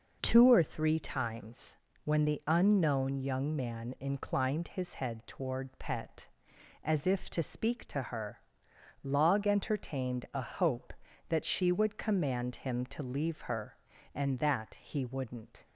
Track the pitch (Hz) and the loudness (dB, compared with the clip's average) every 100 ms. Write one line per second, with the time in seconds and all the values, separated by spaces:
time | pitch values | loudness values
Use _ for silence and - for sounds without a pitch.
0 | _ _ - 233 254 226 156 - 156 160 | _ _ 6 8 8 6 4 0 0 0
1 | - 139 117 113 110 117 - - _ _ | -2 -4 -4 -6 -12 -14 -16 -18 _ _
2 | - 151 151 151 - 170 196 202 156 139 | 0 2 2 0 0 4 6 4 4 2
3 | 135 139 135 131 143 151 123 113 117 135 | 0 -2 -2 -2 0 -2 -2 -4 -6 -6
4 | 139 139 - 151 131 151 170 - 180 - | -4 -4 -2 0 0 -2 -4 -6 -6 -4
5 | 123 113 - - 131 131 131 _ - 117 | -6 -6 -12 -8 -4 -4 -6 _ -4 -4
6 | 117 - - _ _ - - - - 156 | -6 -16 -20 _ _ -20 -20 -8 -2 0
7 | 185 190 - - 156 - 220 240 - 139 | 2 0 0 -2 -4 -2 -2 -2 -4 -4
8 | 127 117 107 113 _ _ _ - - _ | -4 -6 -6 -10 _ _ _ -20 -20 _
9 | 139 143 160 202 202 202 - 214 - 139 | -2 4 4 4 2 0 0 -2 -2 -4
10 | 127 127 - 139 120 - 175 120 - - | -2 -2 -4 -6 -6 2 2 2 -8 -16
11 | - - - - - - 180 180 214 - | -16 -20 -2 -2 0 0 2 2 0 -2
12 | - 196 147 123 123 - 131 123 127 - | 0 0 2 0 -2 -4 -4 -2 -4 -6
13 | 127 135 160 156 - 113 113 - _ - | -4 -2 -2 -4 -4 -4 -6 -16 _ -20
14 | - - 139 127 151 123 110 - - 147 | -14 -2 -2 2 2 0 -4 -16 -6 -4
15 | 123 131 131 123 104 - - | -2 -4 -6 -8 -12 -20 -20